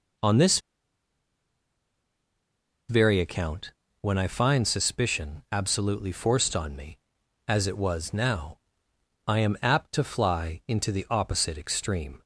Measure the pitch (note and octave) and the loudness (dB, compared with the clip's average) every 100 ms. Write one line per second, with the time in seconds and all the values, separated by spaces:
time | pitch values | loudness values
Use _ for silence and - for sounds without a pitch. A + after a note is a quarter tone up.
0 | _ _ G#2+ A2 F#3 - _ _ _ _ | _ _ 4 6 6 4 _ _ _ _
1 | _ _ _ _ _ _ _ _ _ _ | _ _ _ _ _ _ _ _ _ _
2 | _ _ _ _ _ _ _ _ - A2+ | _ _ _ _ _ _ _ _ 0 4
3 | A2 G2 E2+ - E2 E2 - _ _ _ | 6 4 0 -4 -4 -6 -12 _ _ _
4 | G#2 F#2+ F#2 - B2+ C#3+ A2 G2 - - | -2 0 0 0 2 2 2 0 -2 -2
5 | A#2+ - D2+ D2+ - G2+ G2 - G2+ G2+ | -2 -2 -6 -12 -6 -4 -2 -2 0 -2
6 | F#2+ F2 A2+ C#3 - F2 D2+ C#2+ C#2+ - | -4 -2 0 2 2 -2 -4 -10 -14 -18
7 | _ _ _ _ - G#2+ F#2+ - F#2+ E2 | _ _ _ _ 0 0 0 -2 -2 -2
8 | D#2+ G#2 B2+ G2 D2+ - _ _ _ _ | -4 -2 0 -2 -6 -14 _ _ _ _
9 | _ _ - A2 G#2+ G2+ A#2+ D#3 - - | _ _ -2 2 2 0 2 0 0 -4
10 | - - G2+ E2+ E2 D#2+ - A2 - G2 | -2 0 2 2 -4 -8 -4 -2 0 -2
11 | - A2+ - - - D2+ - - - F#2 | -2 -2 0 -2 -2 -6 -6 -4 -2 -4
12 | C#2 - | -4 -12